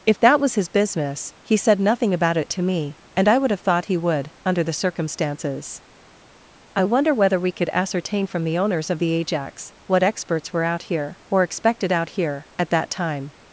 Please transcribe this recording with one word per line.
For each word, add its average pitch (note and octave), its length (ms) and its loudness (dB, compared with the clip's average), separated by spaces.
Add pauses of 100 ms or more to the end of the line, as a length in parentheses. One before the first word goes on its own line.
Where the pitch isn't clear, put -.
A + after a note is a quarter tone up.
"If A3 160 2
that C#4 180 6
was C4+ 160 0
his F#3 140 0
business, D#3 720 -2
he - 160 0
said G3+ 240 2
nothing G#3 320 2
about E3+ 240 0
it D#3+ 140 -2
to F#3 120 -4
me, E3 360 -2 (180)
and F#3+ 100 4
I A3 100 6
would C4+ 140 2
have G3 100 -2
thought F3 260 0
he F#3 100 0
would, D#3+ 340 0 (140)
under F3 180 2
the D#3 100 -2
circumstances." D3+ 1080 -4 (880)
"I F#3+ 120 2
wonder C#4 280 2
whether F#3+ 280 4
we F#3 100 0
could E3+ 220 -2
ascertain F#3+ 540 -2
from E3+ 180 -4
the D#3+ 120 -2
owners F3+ 320 -2
of D#3+ 100 -2
the E3+ 120 0
Ajax D#3+ 600 -4 (140)
what F#3 180 2
experts - 480 -2
were E3 100 0
out E3+ 200 -2
here D#3 360 -4 (100)
or F#3+ 140 2
expected G#3 480 0
out E3+ 200 0
here D3 360 -4 (100)
at F3 140 -2
that D#3+ 200 0
time?" D3 420 -6 (200)